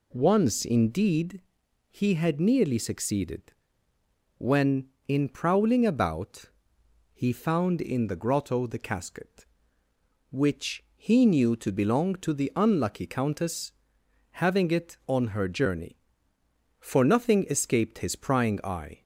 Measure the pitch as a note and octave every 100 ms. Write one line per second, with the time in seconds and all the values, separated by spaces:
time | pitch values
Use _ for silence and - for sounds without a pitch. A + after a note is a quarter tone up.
0 | _ B2+ D3+ G#3+ C#3+ - - A#2+ A2+ A#2+
1 | G#3 D#3 E3+ F#3+ _ _ _ _ _ -
2 | G3+ E3 E3+ D3 F#3 C4+ E3 A#2 - G2+
3 | - G2+ F2+ - _ _ _ _ _ _
4 | _ _ _ _ A#2+ C#3+ C#3 C3+ C3 _
5 | - C#3+ C#3 - E3 G3 A3 B3 A3+ C3
6 | F2 D#2+ - - - _ _ _ _ _
7 | _ _ B2 A#2+ - E3 F3+ E3+ - B2+
8 | G#2+ F2+ A2+ C#3 - B2 B2 A#2 - F#2+
9 | - - - - _ _ _ _ _ _
10 | _ _ _ C3 D3 C#3 - - _ _
11 | - A#3+ A#3+ D3+ A#2 A#2 A2 G2 G#2 A#2+
12 | F3+ F#3 - C#3+ C#3 D#3+ A3 F#3 G#2+ -
13 | F2+ - C#3 D3 E3+ - - _ _ _
14 | _ _ _ - F3 F#3+ E3+ E3+ E3+ -
15 | - C3 A#2 G#2 F#2+ F2+ C3 E2+ E2 -
16 | _ _ _ _ _ _ _ _ - C3+
17 | B2+ A#3+ - G#3 - C#3 - B2 A2 -
18 | F#2 - - C3 A#2 G2 F#2+ F2 D2+ -